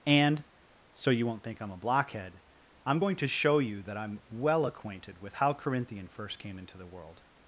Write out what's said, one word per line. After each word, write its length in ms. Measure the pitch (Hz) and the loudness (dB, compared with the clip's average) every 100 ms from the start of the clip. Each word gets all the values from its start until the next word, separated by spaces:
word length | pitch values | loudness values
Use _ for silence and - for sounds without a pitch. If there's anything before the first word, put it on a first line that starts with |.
And, 380 | 143 143 147 151 - _ - _ _ | 6 6 6 2 -4 _ -20 _ _
so 180 | - - | -2 2
you 140 | 120 | 4
won't 180 | 120 110 | 2 -2
think 180 | 117 104 | -8 -8
I'm 100 | 104 | -8
a 60 | 92 | -4
blockhead, 640 | 104 131 135 110 92 90 - - _ - | 2 2 2 -6 -10 -16 -20 -20 _ -8
I'm 140 | 135 151 | 0 2
going 200 | 196 185 | 2 0
to 120 | 135 | 0
show 300 | - 151 147 | 2 4 4
you 240 | 123 101 | 2 -4
that 140 | 95 104 | -8 -8
I'm 240 | 107 104 - | -6 -8 -10
well 360 | 113 143 160 135 | -2 2 2 0
acquainted 540 | - 107 95 - 87 | -4 -12 -12 -14 -14
with 140 | 98 | -14
how 180 | - 139 | 0 0
Corinthian 540 | 143 147 127 120 101 90 | 2 -2 -2 -4 -8 -12
first 320 | - 104 - | -12 -10 -10
came 200 | 104 95 | -10 -12
into 200 | 92 92 | -14 -16
the 80 | 90 | -16
world. 360 | 90 80 82 - _ | -14 -16 -20 -20 _